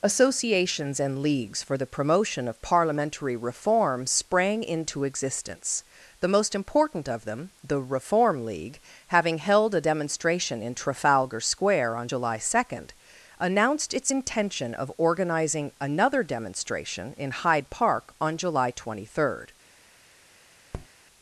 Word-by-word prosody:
Associations 205 - +3
and 135 -1 -2
leagues 140 -7 -1
for 135 - -3
the 135 - -3
promotion 145 - +1
of 115 -1 -9
parliamentary 150 -5 +1
reform 130 - 0
sprang 190 - +2
into 160 -6 -4
existence. 135 -1 -3 0.4
The 180 - +2
most 205 +2 +3
important 200 - 0
of 115 -3 -5
them, 120 - -9
the 145 -3 -2
Reform 140 - +2
League, 115 +4 -9 0.3
having 170 -2 +4
held 205 +4 +4
a 165 - +2
demonstration 155 -4 0
in 120 +1 -6
Trafalgar 130 -3 +2
Square 120 - +2
on 120 0 -6
July 120 -2 -3
second, 235 - -1 0.5
announced 220 - +2
its 265 +2 +1
intention 215 - -2
of 135 +3 -6
organizing 165 -4 +1
another 245 - +2
demonstration 110 - -6
in 140 -1 -7
Hyde 150 0 +1
Park 230 -2 0
on 155 +1 -1
July 145 -8 0
twenty 110 -3 -11
third. - - -2
155 Hz, 125 wpm, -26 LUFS, 130-195 Hz, 0.5 s, having